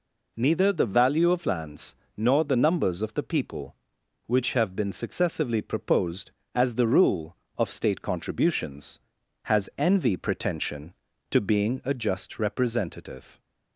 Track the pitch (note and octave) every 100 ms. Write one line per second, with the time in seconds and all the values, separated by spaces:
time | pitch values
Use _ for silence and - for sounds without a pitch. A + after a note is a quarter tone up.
0 | _ _ _ - C3 D#3+ G3 E3+ A#2+ G#2
1 | B2+ D3+ E3+ F3 - F2 D#2 D2 - -
2 | _ - A2+ C#3+ D3 B2 D3 F3 G2+ F2
3 | G#2 - C3+ D#3 B2 D#2 C2+ _ _ _
4 | _ _ - B2+ - B2+ G#2 F#2+ G2+ -
5 | A2+ - F3 - C3 A2+ - A2 - C3+
6 | F2+ F#2 - _ _ A#2+ B2+ A2+ A#2 D3
7 | E3+ F2+ D#2+ _ _ - A#2 - A2 G2
8 | - F2 - D#2+ E3 - D2+ C#2 - -
9 | _ _ _ _ - G#2+ G2 - D#3 G3
10 | C#3 F2+ - F#2+ G#2 D#2+ - D2 D#2 _
11 | _ _ _ B2+ G2+ G#2 G#2 B2+ C3 C3
12 | G#2+ F#2 - - G#2+ - B2+ A2+ F2 -
13 | - C2 - - _ _ _